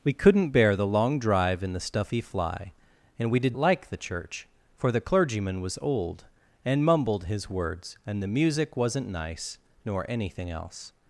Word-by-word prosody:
We 145 - +2
couldn't 200 +3 +6
bear 110 -6 +6
the 100 0 0
long 110 +8 +2
drive 95 -6 +2
in 95 -1 -4
the 90 - -5
stuffy 110 +5 -2
fly, 95 0 -5 0.5
and 115 0 0
we 125 +2 +3
did 130 -2 0
like 170 +6 +2
the - - -7
church, 85 -4 -8 0.3
for 130 - +2
the 120 -1 0
clergyman 105 - +1
was 95 0 -5
old, 135 - -3 0.4
and 135 +4 +2
mumbled 130 - +3
his 100 +1 -5
words, 90 -2 -6
and 105 -1 -4
the - - -4
music 155 +7 +1
wasn't 120 +1 -1
nice 80 -4 -7 0.3
nor 95 -4 -3
anything 95 -7 -5
else. 80 -1 -11
105 Hz, 180 wpm, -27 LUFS, 95-135 Hz, 0.5 s, couldn't